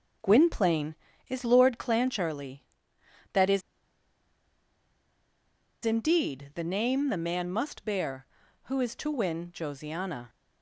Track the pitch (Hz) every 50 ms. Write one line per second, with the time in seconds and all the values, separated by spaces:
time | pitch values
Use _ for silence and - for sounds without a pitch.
0 | _ _ _ _ - - 202 269 330 330 - - 202 175 165 156 147 156 156 _
1 | _ _ _ _ _ _ 254 254 - 233 240 254 254 262 233 - - - 226 226
2 | 254 254 - - 180 160 151 143 143 135 131 139 _ _ _ _ _ _ _ _
3 | _ _ - - _ _ - 190 190 190 196 196 - _ _ _ _ _ _ _
4 | _ _ _ _ _ _ _ _ _ _ _ _ _ _ _ _ _ _ _ _
5 | _ _ _ _ _ _ _ _ _ _ _ _ _ _ _ _ - 226 220 226
6 | 214 302 339 349 254 160 135 135 143 139 - 170 165 170 185 202 226 247 262 269
7 | 285 285 214 170 165 170 175 180 175 180 180 208 285 311 - - _ 220 208 190
8 | 170 139 135 131 - _ _ _ _ _ _ _ _ - 269 262 247 233 - -
9 | - 302 302 262 202 175 160 165 175 175 - - 170 147 143 131 156 151 156 170
10 | 190 196 156 123 120 120 _ _ _ _ _ _